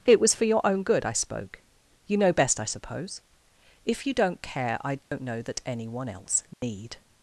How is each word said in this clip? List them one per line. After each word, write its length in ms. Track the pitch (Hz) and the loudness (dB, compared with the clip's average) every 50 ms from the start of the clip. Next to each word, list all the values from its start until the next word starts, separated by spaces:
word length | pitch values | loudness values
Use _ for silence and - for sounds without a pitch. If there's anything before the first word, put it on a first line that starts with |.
| _ | _
"It 140 | 247 233 - | 8 8 8
was 140 | 196 220 - | 8 4 4
for 120 | - 233 | 2 2
your 200 | 220 220 220 - | 2 2 4 4
own 160 | 202 190 196 | 2 2 2
good 240 | 190 - 220 143 - | 2 2 0 2 2
I 80 | 107 113 | 0 -2
spoke. 460 | - - _ 110 110 104 95 - - _ _ _ _ _ _ _ _ _ | -4 -4 _ -6 -10 -8 -10 -16 -20 _ _ _ _ _ _ _ _ _
You 100 | - 208 | -2 0
know 160 | 202 202 180 170 | 4 4 4 4
best, 260 | - 143 - - - | 4 2 2 2 0
I 60 | 110 | 0
suppose. 560 | - - 110 - - 117 120 160 208 - - _ _ _ _ _ _ _ _ _ - _ _ _ | -6 -8 -10 -10 -10 -8 -8 -8 -10 -12 -16 _ _ _ _ _ _ _ _ _ -20 _ _ _
If 200 | - 233 - - | -4 -4 -2 -4
you 80 | 277 254 | -2 2
don't 280 | - 214 185 175 - | 2 2 2 0 -4
care, 360 | - - - 139 127 120 113 - | -12 -8 -6 -4 -2 -2 -2 -4
I 140 | - 139 139 | -4 -6 -6
don't 280 | 139 _ _ 147 - | -6 _ _ -8 -8
know 220 | 131 127 117 113 | -6 -6 -6 -6
that 180 | 113 - 117 - - | -6 -8 -8 -8 -8
anyone 440 | 131 123 117 113 113 117 123 131 123 | -8 -8 -6 -8 -8 -8 -8 -8 -8
else 340 | 95 92 - - - - - _ | -10 -12 -8 -4 -4 -4 -4 _
need." 460 | - _ 123 120 107 95 107 120 - - _ _ _ _ | -10 _ -6 -6 -6 -8 -12 -14 -16 -18 _ _ _ _